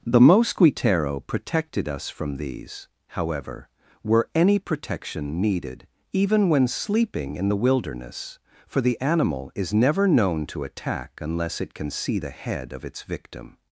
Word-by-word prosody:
The 120 +1 +5
mosquitero 130 - +6
protected 160 - -3
us 70 -2 -5
from 70 -2 -6
these, 65 -2 -9 0.2
however, 80 -5 -5 0.3
were 115 +1 +3
any 185 +5 +5
protection 90 - -5
needed, 90 -11 -2 0.3
even 200 0 +3
when 140 -5 +5
sleeping 205 - -1
in 95 +6 -1
the 105 - +2
wilderness; 100 - -2 0.3
for - - 0
the 125 -2 0
animal 125 - 0
is 100 +1 -3
never 145 - +4
known 95 - +3
to - - -7
attack 65 - -7
unless 85 +2 -3
it - - -6
can 75 - -6
see - - -2
the - - -7
head 65 -1 -7
of - - -10
its - - -9
victim. - - -11
105 Hz, 150 wpm, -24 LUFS, -, 0.3 s, mosquitero